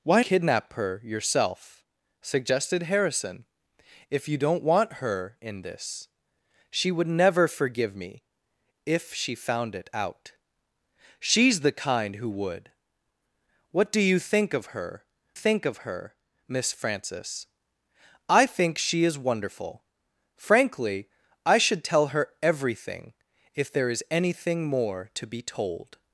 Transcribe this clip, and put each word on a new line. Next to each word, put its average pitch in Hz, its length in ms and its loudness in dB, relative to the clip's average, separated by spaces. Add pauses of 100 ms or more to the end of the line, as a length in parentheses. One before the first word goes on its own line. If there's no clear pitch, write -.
"Why 202 200 6
kidnap 170 520 2
her 98 300 -4
yourself," 107 800 -2 (360)
suggested 139 640 -2
Harrison, 160 640 -2 (640)
"if 143 180 -4
you 151 80 0
don't 147 280 0
want 180 300 2
her 101 460 -6
in 104 220 -12
this?" - 460 -12 (640)
"She - 220 -2
would 165 160 0
never 170 400 6
forgive 117 480 -2
me." 95 280 -12 (600)
"If 165 280 -2
she - 200 -6
found 117 400 -4
it 90 200 -10
out." 104 400 -8 (880)
"She's 226 420 4
the 143 100 4
kind 110 440 -2
who 113 140 -6
would. 98 420 -6 (1000)
What 196 220 2
do 214 100 2
you 185 180 6
think 208 320 0
of 120 160 -4
her 87 380 -10 (260)
think 214 300 0
of 127 160 -2
her, - 360 -10 (320)
Miss 127 240 -2
Frances?" - 720 -8 (840)
"I 220 180 8
think 165 320 0
she 170 260 0
is 160 140 0
wonderful. 110 680 -4 (520)
Frankly, 127 720 2 (340)
I 196 140 6
should 185 260 0
tell 151 240 4
her 147 240 -2 (100)
everything 120 680 -2 (420)
if 139 160 -4
there 127 200 0
is 117 200 -4
anything 170 560 -2
more 107 480 -2
to - 120 -8
be 117 160 -8
told." - 560 -8 (160)